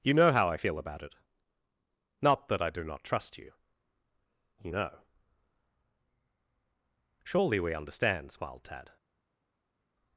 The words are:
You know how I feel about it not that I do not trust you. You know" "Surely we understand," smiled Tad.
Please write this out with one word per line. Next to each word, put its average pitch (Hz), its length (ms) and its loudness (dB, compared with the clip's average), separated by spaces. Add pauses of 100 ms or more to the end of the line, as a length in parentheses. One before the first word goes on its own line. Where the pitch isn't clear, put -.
You 139 120 2
know 165 160 8
how 113 180 4
I 82 80 0
feel 78 240 -2
about 76 260 -10
it 71 120 -16 (1040)
not 139 300 2
that 92 140 0
I 82 80 0
do 85 120 -8
not 78 200 -8
trust - 340 -4
you. - 160 -20 (1080)
You 90 80 -8
know" 92 340 -4 (2250)
"Surely 151 360 2
we 85 120 -2
understand," 78 600 -4
smiled 65 320 -12
Tad. - 260 -14 (1300)